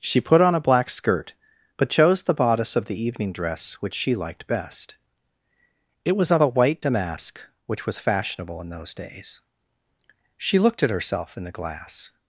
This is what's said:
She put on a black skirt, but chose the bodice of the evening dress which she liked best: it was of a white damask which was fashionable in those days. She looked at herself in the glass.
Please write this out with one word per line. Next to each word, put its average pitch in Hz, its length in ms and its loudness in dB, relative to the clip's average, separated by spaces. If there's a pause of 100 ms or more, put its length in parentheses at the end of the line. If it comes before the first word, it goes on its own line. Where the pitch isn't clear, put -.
She - 160 2
put 165 220 6
on 180 140 4
a 160 60 -2
black 127 280 2
skirt, - 460 -2 (420)
but 139 140 0
chose 175 320 4
the 165 100 0
bodice 117 420 2
of 107 100 0
the 104 160 -6
evening 113 300 -4
dress 82 440 -4
which - 180 -6
she - 220 0
liked 82 320 -8
best: - 500 -4 (1040)
it 185 140 0
was 185 140 2
of 160 120 6
a 156 60 8
white 127 380 2
damask 95 580 -2 (280)
which - 200 -4
was 104 120 -4
fashionable 92 640 -4
in 85 100 -10
those 82 220 -8
days. - 460 -10 (1000)
She - 220 2
looked 220 240 4
at 120 80 2
herself 92 460 -4
in 92 80 -10
the 87 100 -12
glass. - 560 -8 (180)